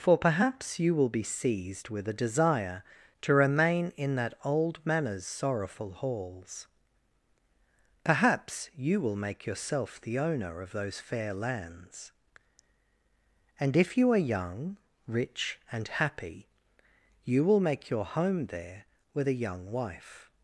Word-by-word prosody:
For 175 -2 +7
perhaps 205 - +2
you 170 0 +4
will 140 -4 +4
be 115 0 -1
seized 95 -2 -3
with 105 -1 -6
a 110 +1 -4
desire 115 - +2 0.4
to 140 - +4
remain 160 +6 +5
in 140 -4 -2
that 120 -2 -1
old 160 +3 0
manor's 135 - -1
sorrowful 110 -6 -3
halls; 90 -5 -7 1.4
perhaps - - +3
you 165 +11 +1
will 110 - -1
make 100 0 -6
yourself - - -4
the 115 +3 -4
owner 130 - -2
of 95 0 -11
those 100 -2 -5
fair 110 -4 -5
lands; 95 -6 -7 1.5
and 140 +1 +2
if 180 +1 +5
you 250 -1 +6
are 190 - +3
young, 115 - -4 0.3
rich, 120 +2 -3
and 110 -3 -5
happy, - - -3 0.7
you 130 +3 +3
will 210 +4 +7
make 155 -8 -1
your 110 -5 -1
home 165 - 0
there 90 +4 -11 0.3
with 140 -1 0
a 135 - +4
young 100 -6 -6
wife. 115 -7 -8
125 Hz, 135 wpm, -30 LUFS, 100-160 Hz, 1.5 s, For